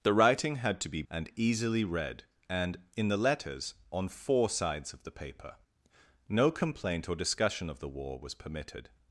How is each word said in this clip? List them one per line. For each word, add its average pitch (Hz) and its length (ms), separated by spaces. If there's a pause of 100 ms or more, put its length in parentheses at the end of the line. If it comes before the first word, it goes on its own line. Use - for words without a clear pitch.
The 104 120
writing 131 420
had 110 240
to - 80
be 76 200
and 82 260
easily 113 500
read 85 380 (260)
and, 90 280 (200)
in 107 100
the 101 80
letters, 101 580 (160)
on 92 200
four 123 400
sides 76 420
of - 120
the - 80
paper. - 440 (720)
No 127 240
complaint 98 560
or 87 80
discussion 90 540
of 69 100
the 71 80
war 67 320
was 71 140
permitted. - 560 (220)